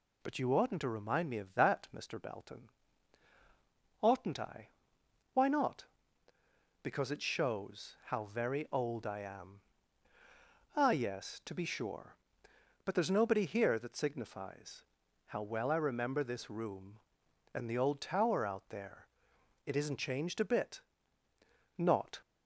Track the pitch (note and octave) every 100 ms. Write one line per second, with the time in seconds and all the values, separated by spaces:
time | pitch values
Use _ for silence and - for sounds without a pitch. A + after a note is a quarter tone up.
0 | _ _ C3+ - B2 C#3 B3+ E3+ C3 A2+
1 | G#2 C#3 E3+ A2+ F#2+ A#2 D#3 G3+ - -
2 | - A2+ - - - A#2+ B2+ _ _ _
3 | _ _ _ - - _ _ _ _ _
4 | A3 B3+ G3 C3 - - A2 _ _ _
5 | _ _ _ C4 C4+ D4 - - - _
6 | _ _ _ _ _ _ _ _ C#3 -
7 | C3 D3 - - C#3+ G#2+ G#2 G#2 - -
8 | - A#2+ G#2+ G#2+ A#2+ C#3 D3+ C3+ A#2+ A#2
9 | A2 G#2 G2+ G2 F2+ G2+ _ _ _ _
10 | _ - - - - - _ - C#4 D#3+
11 | A2 F#2+ - - - D3+ E3 - A2 -
12 | - - _ _ - - _ _ - -
13 | D3+ G3 A3+ G#3+ F#3+ A3+ G3+ A2+ A#2 -
14 | C#3+ D3+ A2+ G#2 F#2+ F2 - - _ _
15 | _ _ _ G#2+ G#2 A2 B2 D#3+ D3+ A#2+
16 | B2 C3+ B2 A#2+ - G#2+ A2+ F#2+ F#2+ G#2+
17 | _ _ _ _ _ - A#2 A#2+ C3+ C#3+
18 | - F#3 A#3 F3 G#2 F#2+ _ G#2 G2 -
19 | - _ _ _ _ _ - C3+ D3 C#3
20 | - C3 E3+ - G3+ A#3 - - _ _
21 | _ _ _ _ _ _ _ - F3 A#2+
22 | - - _ _